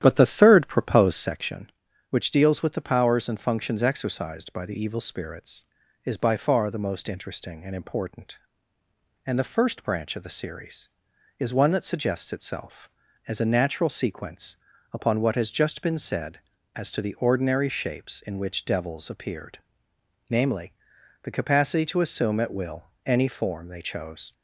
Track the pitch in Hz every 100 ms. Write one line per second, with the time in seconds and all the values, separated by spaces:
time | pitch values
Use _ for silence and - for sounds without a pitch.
0 | 131 - 127 - 214 196 - - - 120
1 | 95 - - 82 - 92 95 _ _ _
2 | _ 123 - 143 151 151 160 - - 127
3 | 123 120 117 107 - 113 - 110 123 -
4 | 101 - 82 80 - 92 92 104 107 113
5 | - - 80 82 - - - _ _ _
6 | - 110 117 107 - 127 107 104 101 95
7 | - 95 - - - 80 92 95 - 117
8 | 92 - 87 - _ _ _ _ _ _
9 | _ _ - 127 131 - 247 - - 90
10 | 78 95 95 - 90 85 - - - _
11 | _ _ _ _ 117 127 147 180 - 156
12 | 110 87 - 92 - - - - - _
13 | _ _ - 113 110 120 135 - 165 -
14 | 117 - 87 87 - - _ _ _ -
15 | 117 110 113 120 110 - 151 - 170 160
16 | - 92 78 80 _ _ _ - 101 -
17 | 101 - 123 127 131 131 139 - - 76
18 | - - - 98 98 - - 98 87 80
19 | - - - 80 80 - _ _ _ _
20 | _ _ _ 113 135 95 87 _ _ _
21 | - _ - - 147 143 143 165 160 -
22 | 143 - 110 107 117 98 87 80 - _
23 | - 123 131 - 104 82 87 87 - 85
24 | 80 80 - _